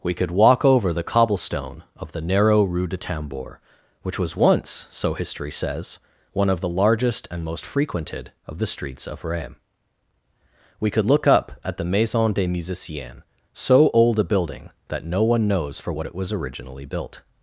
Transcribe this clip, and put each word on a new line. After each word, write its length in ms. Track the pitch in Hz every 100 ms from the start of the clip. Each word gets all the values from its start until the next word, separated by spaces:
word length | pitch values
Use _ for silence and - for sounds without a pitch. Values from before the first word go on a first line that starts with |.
We 100 | 90
could 160 | 90 90
walk 340 | 90 113 127
over 280 | 139 131 98
the 100 | 82
cobblestone 800 | - 120 117 101 - 78 65 69 -
of 160 | _ -
the 100 | 80
narrow 420 | 82 98 107 107
rue 240 | 98 87 90
de 100 | 90
Tambour, 600 | - 80 76 67 62 - _ _ _ _
which 160 | 92 -
was 180 | 85
once, 520 | 90 143 185 - - -
so 240 | - 85
history 380 | 80 90 - 76
says, 480 | - 73 73 - - _ _ _
one 180 | 101 98
of 120 | 90
the 80 | 92
largest 580 | 87 104 113 123 - -
and 100 | 87
most 220 | 80 85
frequented 680 | - 139 147 85 78 69 65 _ -
of 120 | 80
the 80 | 107
streets 420 | - 71 64 -
of 160 | -
Rheims. 320 | 82 - - - _ _ _ _ _ _ _ _ _ _ _ _
We 120 | 107
could 160 | 113
look 220 | 101 147 147
up 260 | 127 - -
at 140 | - -
the 60 |
Maison 500 | 87 98 117 117 110
des 120 | 104 92
Musiciens, 760 | 90 85 90 - 76 64 67 _ _ _
so 340 | - - 131 156
old 240 | 113 117 107
a 60 |
building 440 | 87 98 85 - - _ _
that 180 | 76 80
no 160 | 90
one 260 | 110 117 104
knows 320 | 98 73 71
for 140 | -
what 140 | 78 78
it 80 |
was 180 | 90 95
originally 540 | 101 69 - 64 67 71
built. 360 | 87 67 - _ _